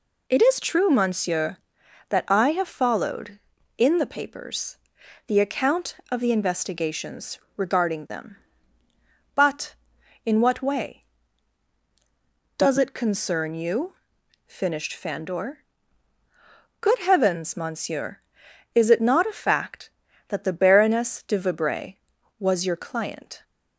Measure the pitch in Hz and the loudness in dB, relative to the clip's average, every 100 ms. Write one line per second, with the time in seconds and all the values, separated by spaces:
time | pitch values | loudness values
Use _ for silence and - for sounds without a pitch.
0 | _ _ _ 262 480 523 - 330 392 262 | _ _ _ 4 4 4 0 0 4 4
1 | 190 180 - 165 156 190 _ _ _ - | 2 -2 -2 -2 -2 -6 _ _ _ -20
2 | _ 196 - 202 254 330 381 - 247 214 | _ -4 2 2 4 0 -4 -2 0 0
3 | 135 - - 202 _ _ _ - 254 339 | -2 -4 -10 -18 _ _ _ 0 2 2
4 | - - - - - - - - _ _ | 0 -6 -10 -10 -10 -8 -8 -12 _ _
5 | - - - 208 202 - 269 339 349 - | -20 -20 0 2 2 0 0 0 -4 -14
6 | _ 247 240 226 196 175 - 170 160 151 | _ -2 0 2 0 -2 -6 -4 -4 -4
7 | 151 135 - - _ - 185 185 170 160 | -10 -10 -10 -12 _ -6 0 2 0 -2
8 | 151 76 - - _ _ _ _ _ _ | -8 -12 -12 -20 _ _ _ _ _ _
9 | _ _ _ - 285 277 - - _ _ | _ _ _ 0 0 0 -14 -14 _ _
10 | _ _ 226 220 240 247 269 277 143 - | _ _ 0 2 2 0 -4 -4 -6 -12
11 | _ _ _ _ _ _ _ _ _ _ | _ _ _ _ _ _ _ _ _ _
12 | _ _ _ _ _ - 277 262 269 - | _ _ _ _ _ 0 2 2 0 0
13 | 226 196 - 165 156 160 165 208 359 _ | -2 0 -2 -2 -4 -4 -4 -4 -4 _
14 | _ _ _ _ _ - 185 156 - - | _ _ _ _ _ -6 -4 -4 -8 -10
15 | 170 147 160 180 214 302 _ _ _ _ | -8 -8 -6 -6 -8 -10 _ _ _ _
16 | _ _ _ _ _ - _ _ 392 494 | _ _ _ _ _ -20 _ _ 0 2
17 | 349 359 220 170 160 - 160 160 - 151 | 4 4 4 0 -8 -6 -6 -6 -6 -6
18 | 107 - _ _ - - _ 233 220 226 | -6 -10 _ _ -20 -20 _ 0 4 4
19 | 226 285 427 - 208 151 165 - - _ | 6 2 0 -2 -2 -2 -2 -16 -20 _
20 | _ _ _ 196 196 170 185 196 220 226 | _ _ _ -4 -4 2 6 6 6 2
21 | 240 - - 196 185 160 151 95 - - | -2 -6 -4 -2 -2 -2 -2 -4 -8 -16
22 | _ _ _ _ 190 185 185 170 - 240 | _ _ _ _ -2 0 -2 -6 -6 -6
23 | 175 - - - _ _ _ | -6 -10 -18 -20 _ _ _